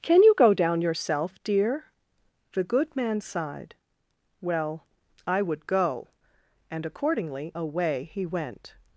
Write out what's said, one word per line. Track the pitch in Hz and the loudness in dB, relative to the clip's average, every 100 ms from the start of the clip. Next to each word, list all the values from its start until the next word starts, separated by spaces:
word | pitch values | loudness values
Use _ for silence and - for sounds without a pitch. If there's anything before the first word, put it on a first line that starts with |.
Can | - 349 | 4 8
you | 440 427 | 8 8
go | 233 | 6
down | 196 170 170 | 6 2 2
yourself, | 170 165 - 147 175 _ | -2 -2 -2 -2 -4 _
dear?" | - 202 214 294 - _ _ _ _ _ _ | -2 0 0 -4 -10 _ _ _ _ _ _
The | - | -6
good | 180 247 311 | -2 -2 -2
man | 269 233 214 | -4 -4 -4
sighed. | - 180 151 143 - - _ _ _ _ _ _ | -6 -8 -6 -10 -16 -20 _ _ _ _ _ _
"Well, | 175 165 156 160 _ _ _ _ | -4 -2 -4 -8 _ _ _ _
I | - 190 | -4 -2
would | 190 156 - | -2 -4 -2
go," | 190 175 127 - _ _ _ _ _ _ | 0 0 -4 -12 _ _ _ _ _ _
and | 160 | -8
accordingly | 160 - 294 320 165 135 160 | -8 -4 -2 -2 -4 -8 -8
away | 170 160 156 170 135 | -8 -6 -2 -2 -2
he | 156 202 | -6 -8
went. | 175 175 139 104 - - _ | -4 -4 -6 -10 -20 -20 _